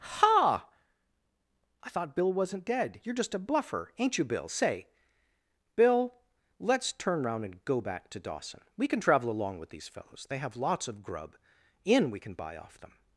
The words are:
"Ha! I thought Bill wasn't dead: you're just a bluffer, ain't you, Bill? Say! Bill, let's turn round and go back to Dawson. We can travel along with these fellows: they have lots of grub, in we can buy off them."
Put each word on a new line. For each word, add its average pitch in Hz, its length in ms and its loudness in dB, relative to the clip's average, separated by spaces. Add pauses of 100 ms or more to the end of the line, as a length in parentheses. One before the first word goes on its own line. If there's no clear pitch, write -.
"Ha! 381 640 4 (1160)
I - 60 -12
thought 170 260 -4
Bill 180 180 4
wasn't 190 320 -2
dead: 220 380 -2
you're 240 100 -6
just 240 200 -2
a 202 40 -2
bluffer, 190 600 -2
ain't 247 200 0
you, 165 60 2
Bill? 101 240 -2
Say! 110 400 -2 (880)
Bill, 247 380 6 (460)
let's 247 320 0
turn 170 320 0
round 113 200 -2
and 92 220 -12
go 127 160 2
back 92 280 -8
to 104 100 -12
Dawson. - 420 -10 (160)
We 269 100 0
can 254 120 0
travel 135 300 4
along 101 280 -4
with 80 120 -12
these - 180 -14
fellows: - 420 -16
they 135 80 -6
have 131 180 -8
lots 151 320 -2
of 104 160 -12
grub, 78 320 -10 (480)
in 202 260 4
we 101 100 -8
can 98 140 -12
buy 82 240 -10
off - 220 -18
them." 90 140 -20 (220)